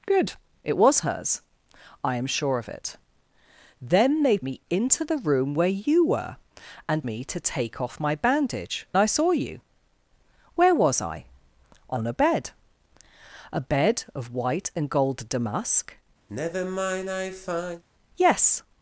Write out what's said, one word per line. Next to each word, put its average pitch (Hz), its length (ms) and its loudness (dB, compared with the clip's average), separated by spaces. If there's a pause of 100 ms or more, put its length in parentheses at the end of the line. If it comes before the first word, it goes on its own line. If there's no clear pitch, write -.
"Good, 381 260 2 (300)
it 151 140 -2
was 247 240 6
hers." 98 400 -4 (600)
"I 131 120 0
am 123 100 -2
sure 135 320 -2
of 113 100 -6
it." - 280 -10 (840)
"Then 233 440 4
they 233 180 4
me 131 260 -6
into 226 340 0
the 311 140 -2
room 143 380 2
where 170 160 2
you 285 340 2
were, 110 320 -2 (500)
and 156 180 0
me 113 220 -6
to - 140 -8
take - 420 -4
off - 180 -6
my 156 160 0
bandage, 233 800 -2
I 202 100 6
saw 320 260 2
you" 117 300 -2 (960)
"Where 359 200 6
was 156 260 2
I?" 80 240 -8 (640)
"On 117 160 -2
a 117 80 -2
bed." 285 380 0 (1000)
"A 156 80 -2
bed 147 440 0 (100)
of 120 180 -8
white 127 440 -2
and 151 120 -2
gold 135 400 0
damask?" 120 720 -4 (2250)
"Yes." - 480 2 (200)